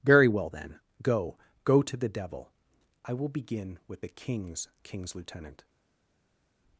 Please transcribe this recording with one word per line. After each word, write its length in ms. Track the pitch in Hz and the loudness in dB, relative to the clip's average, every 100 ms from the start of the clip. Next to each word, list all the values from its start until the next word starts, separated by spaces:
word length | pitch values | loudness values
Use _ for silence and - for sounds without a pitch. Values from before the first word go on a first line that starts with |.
"Very 240 | - 143 127 | 8 8 8
well, 220 | 104 80 | 4 -4
then, 300 | 76 76 78 _ _ | -8 -12 -16 _ _
go... 360 | 131 113 82 - _ _ - | 0 0 -2 -10 _ _ 4
Go 160 | 135 | 4
to 160 | 139 123 | 4 -4
the 100 | 117 | -4
devil!" 460 | 101 90 67 - _ _ _ _ _ | -4 -8 -10 -14 _ _ _ _ _
"I 80 | - | -8
will 160 | 123 143 | -6 -4
begin 520 | 143 117 110 95 87 - | -6 -6 -6 -6 -12 -14
with 160 | 90 | -12
the 80 | 90 | -12
King's 580 | - - 117 92 80 - _ | -10 -6 -6 -6 -10 -12 _
King's 320 | - 101 90 92 | -12 -10 -10 -12
Lieutenant." 480 | 87 90 78 - _ _ _ _ _ _ _ _ _ _ _ | -14 -14 -16 -18 _ _ _ _ _ _ _ _ _ _ _